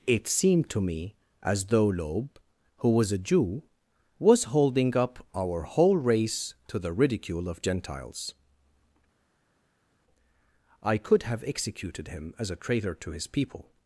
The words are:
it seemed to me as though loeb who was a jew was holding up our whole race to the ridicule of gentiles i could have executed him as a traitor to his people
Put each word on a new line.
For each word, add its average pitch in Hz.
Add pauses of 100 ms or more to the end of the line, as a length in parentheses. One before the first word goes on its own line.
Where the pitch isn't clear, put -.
it 117
seemed 185
to 104
me 87 (280)
as 98
though 107
loeb 92 (380)
who 120
was 113
a 101
jew 110 (540)
was 233
holding 127
up 123 (100)
our 90
whole 185
race 113 (140)
to 110
the 85
ridicule 98
of 85
gentiles 78 (2500)
i 110
could -
have 120
executed 98
him 80
as 107
a 90
traitor 101
to -
his 76
people - (160)